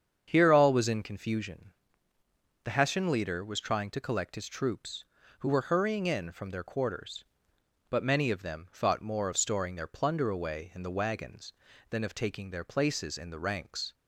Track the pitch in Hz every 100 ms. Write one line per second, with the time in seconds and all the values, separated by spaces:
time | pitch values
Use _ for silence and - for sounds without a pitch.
0 | _ _ - 160 170 147 143 127 113 110
1 | - 101 - 110 98 80 95 _ _ _
2 | _ _ _ _ _ _ - 139 139 190
3 | 185 123 98 87 104 104 - 107 101 -
4 | - 107 90 - - - 135 98 - -
5 | - _ - - 127 139 - 175 208 214
6 | 180 131 85 - 98 92 - 135 123 87
7 | - - _ _ _ _ _ _ _ 120
8 | 120 139 139 98 87 80 90 - 107 87
9 | 107 107 98 87 - 101 90 90 80 -
10 | 143 165 120 92 82 78 87 90 90 92
11 | 107 110 64 - - _ - - _ 113
12 | 107 - 110 101 95 90 - 139 147 -
13 | 78 - 87 80 90 101 - - - _